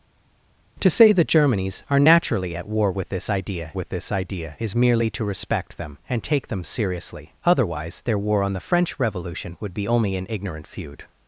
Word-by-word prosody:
To - - +6
say 225 -3 +9
the 180 -5 +4
Germanies 115 - +2
are 140 - +3
naturally 120 - +4
at 85 - -8
war 105 -2 0
with 95 -1 -5
this 95 +2 -2
idea 90 -5 -4
with - - -6
this - - -5
idea 90 -5 -5
is 115 -1 -2
merely 120 -2 +3
to 110 +1 -4
respect 100 -2 -1
them 75 -1 -10
and 120 -4 -2
take 145 -3 -1
them 95 -5 -5
seriously: 90 - -2
otherwise 85 - 0
their 110 -4 0
war 105 0 0
on 100 0 -1
the 95 - -6
French 175 -1 0
Revolution 90 - -4
would 105 -4 -7
be 100 +1 -4
only 115 -4 0
an 95 0 -4
ignorant 90 -8 -7
feud. 70 - -11
100 Hz, 190 wpm, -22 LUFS, 90-120 Hz, -, say